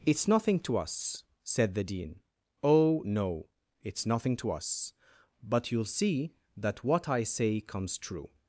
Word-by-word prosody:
"It's 150 +3 +3
nothing 215 -3 +5
to - - 0
us," - - -3 0.2
said 110 -3 +1
the 105 - 0
Dean. 90 -2 -8 0.4
"Oh, 155 +2 +6
no; 100 -6 -2 0.3
it's - - -4
nothing 115 +3 +1
to 115 -3 -3
us. - - -3 0.5
But 120 0 0
you'll 115 -2 +1
see 155 - 0 0.2
that 105 0 -3
what 165 +3 +2
I 120 -3 +2
say 110 -1 +1
comes 95 -3 -5
true." - - -9
115 Hz, 155 wpm, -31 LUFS, 105-150 Hz, 0.5 s, Oh